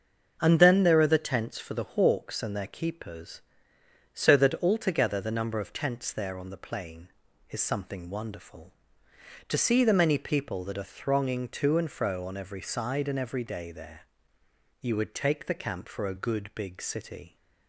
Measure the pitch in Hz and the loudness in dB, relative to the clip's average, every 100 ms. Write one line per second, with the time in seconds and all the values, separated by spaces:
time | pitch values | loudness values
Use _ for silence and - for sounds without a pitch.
0 | _ _ _ _ 165 165 180 190 185 160 | _ _ _ _ 4 8 8 8 6 6
1 | 151 156 - 127 113 - - 113 107 - | 6 4 2 -2 -2 -8 -6 -6 -4 4
2 | 175 104 - - 110 101 95 - 165 165 | 4 4 -2 -8 -4 -4 -6 -6 -6 -6
3 | - 82 85 - _ _ _ _ _ _ | -12 -12 -14 -18 _ _ _ _ _ _
4 | _ - - 143 131 - 175 220 - 151 | _ 0 4 6 6 4 0 0 0 0
5 | 113 101 104 113 113 110 98 - 139 120 | 0 0 -2 -2 -2 -2 -4 -4 -6 -4
6 | - - 98 92 92 95 - 110 85 82 | -8 -6 -6 -6 -10 -12 -8 -8 -8 -14
7 | 85 _ _ _ _ 110 - 113 92 98 | -18 _ _ _ _ -8 -4 -4 -4 -10
8 | 85 101 110 95 - 85 78 _ _ _ | -6 -6 -6 -10 -14 -18 -20 _ _ _
9 | _ _ - - - 143 - 247 233 196 | _ _ -20 -20 -4 -2 2 4 6 6
10 | 165 143 - 147 - 95 92 98 95 - | 4 2 2 -2 -2 -6 -4 -6 -8 -8
11 | - 139 131 127 123 - 143 160 165 - | 0 0 0 -2 -6 -2 0 2 -2 -2
12 | 110 92 90 98 95 98 - - 113 143 | -2 -2 -6 -8 -8 -10 -8 -6 -4 -2
13 | 143 135 123 131 113 92 85 80 80 80 | -2 -4 -4 -4 -4 -8 -8 -12 -14 -16
14 | _ _ _ _ _ _ _ _ 123 107 | _ _ _ _ _ _ _ _ -4 -2
15 | 107 - 139 151 - 170 117 90 - - | -2 -2 -2 -2 -4 -4 -4 -6 -8 -6
16 | 101 95 117 110 101 - 95 92 - 110 | -6 -4 -4 -4 -6 -8 -8 -8 -8 -8
17 | - 90 85 _ _ _ | -10 -16 -16 _ _ _